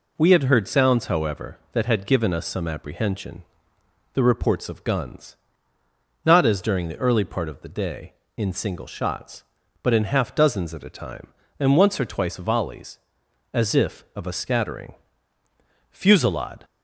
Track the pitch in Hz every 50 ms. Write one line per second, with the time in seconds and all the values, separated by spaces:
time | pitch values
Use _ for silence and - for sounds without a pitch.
0 | _ _ _ - 156 180 185 165 139 127 139 117 98 - - 143 131 131 127 120
1 | - - 95 80 78 76 73 - - 60 - _ _ _ _ 117 110 120 117 101
2 | 98 - 135 120 113 98 87 82 - - - 92 85 82 78 73 - 73 85 -
3 | 113 101 95 - - 69 62 - - _ _ _ _ _ _ _ _ _ _ _
4 | _ _ _ 139 120 123 117 - - 123 98 87 - - 82 - _ - 101 90
5 | 71 62 - - - - - _ _ _ _ _ _ _ _ _ _ _ _ _
6 | _ _ _ _ _ 160 165 180 156 120 101 92 - 110 98 92 87 82 80 -
7 | 131 123 120 110 98 - - 98 82 78 71 - - 78 95 - 98 87 73 55
8 | - 80 _ _ _ _ _ - 107 95 90 - - 104 90 82 62 - - -
9 | 127 95 65 - - - - - _ _ _ _ _ _ _ _ - 127 117 110
10 | 107 95 120 139 120 - - - 156 147 - 101 87 80 82 76 - 69 - -
11 | 76 65 58 - - _ _ _ _ _ _ _ 143 135 139 156 196 202 - -
12 | 135 - - - 95 87 - - 87 101 113 117 92 67 60 53 - - - _
13 | _ _ _ _ _ _ _ _ _ _ - 120 117 107 - 143 104 87 - -
14 | _ _ _ 101 82 92 - - - - 123 120 107 87 65 52 50 - - _
15 | _ _ _ _ _ _ _ _ _ _ _ _ _ _ _ _ _ _ _ -
16 | - 190 208 170 123 104 85 73 62 - - - - _ _ _